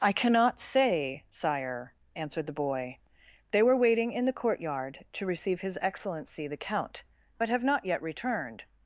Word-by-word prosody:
"I 205 -1 +5
cannot 235 +1 +4
say, 160 - +4
sire," 130 -5 -1 0.2
answered 155 0 -4
the 155 - -7
boy. 135 -3 -4 0.5
"They 210 0 +4
were 250 +3 +6
waiting 235 -1 +3
in 245 - -1
the 260 - +1
courtyard 145 - -4
to 195 - -4
receive 180 +1 0
His 190 -1 -4
Excellency 170 -6 -3
the 145 0 -8
Count, 210 +6 -5 0.3
but 230 0 -1
have 245 +1 0
not 275 -4 +1
yet 180 -2 -1
returned." 160 - -5
180 Hz, 165 wpm, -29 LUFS, 145-230 Hz, 0.5 s, were